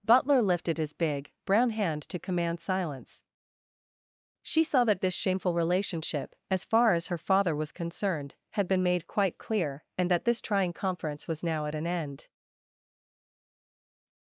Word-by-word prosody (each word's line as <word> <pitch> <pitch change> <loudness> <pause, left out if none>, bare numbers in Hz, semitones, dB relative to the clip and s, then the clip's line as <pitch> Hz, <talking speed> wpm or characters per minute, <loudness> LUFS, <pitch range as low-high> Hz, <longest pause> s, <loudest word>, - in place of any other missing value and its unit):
Butler 255 +4 +5
lifted 175 -5 0
his 155 -1 -2
big, 145 -4 -2
brown 225 +6 +4
hand 195 -9 -1
to - - -2
command 170 -2 -2
silence. 175 -8 -3 1.2
She 320 - +3
saw 280 -6 +4
that 210 -5 +2
this 185 -1 +2
shameful 185 -1 +1
relationship, 170 -3 0
as 190 -1 +1
far 225 -2 +5
as 170 0 +1
her 175 -2 -3
father 190 -1 +2
was 150 0 -2
concerned, 170 -4 -3 0.2
had 200 -4 0
been 190 0 +2
made 180 -2 +1
quite 195 -4 0
clear, 150 -10 -2 0.2
and 180 0 +2
that 175 -2 +2
this 235 -1 +2
trying 195 -4 0
conference 165 -5 -4
was 165 -1 -3
now 160 -3 -1
at 150 - -4
an 155 +2 -3
end. 160 -5 -4
180 Hz, 155 wpm, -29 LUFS, 160-195 Hz, 1.2 s, Butler